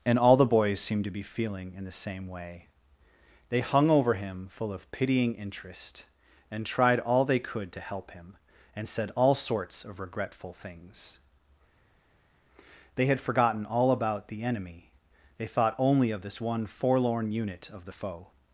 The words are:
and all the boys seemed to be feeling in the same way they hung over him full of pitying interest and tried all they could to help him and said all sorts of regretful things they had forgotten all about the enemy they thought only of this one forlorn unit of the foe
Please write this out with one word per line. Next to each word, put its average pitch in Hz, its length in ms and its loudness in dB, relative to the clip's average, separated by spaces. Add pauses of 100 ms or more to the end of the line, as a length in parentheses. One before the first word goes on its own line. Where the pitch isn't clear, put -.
and 120 120 4
all 123 180 8
the 135 100 6
boys 107 340 4
seemed 104 240 0
to 98 80 -4
be 98 100 -8
feeling 95 560 -6
in 95 80 -10
the 92 60 -10
same 95 360 -8
way 87 380 -12 (840)
they 123 80 2
hung 143 320 4
over 123 240 4
him 95 340 -8
full 107 240 -6
of - 180 -12
pitying 127 440 0
interest - 720 -12 (420)
and 107 160 -6
tried 123 340 4
all 123 240 2
they 131 140 2
could 104 360 -6
to - 60 -10
help 95 300 -10
him 87 240 -18 (420)
and 107 140 -6
said 107 260 -4
all 131 200 6
sorts - 500 -4
of 98 140 -14
regretful 92 540 -8
things 87 680 -14 (1800)
they 127 100 2
had 135 160 2
forgotten 113 440 2
all 123 260 2
about 107 360 -2
the 110 160 -8
enemy 92 460 -6 (480)
they 113 80 -6
thought 113 320 2
only 131 340 4
of 101 100 -6
this 101 200 -8
one 113 260 -2
forlorn 120 640 0
unit 107 420 -6
of 92 140 -14
the 92 80 -12
foe 90 360 -10 (260)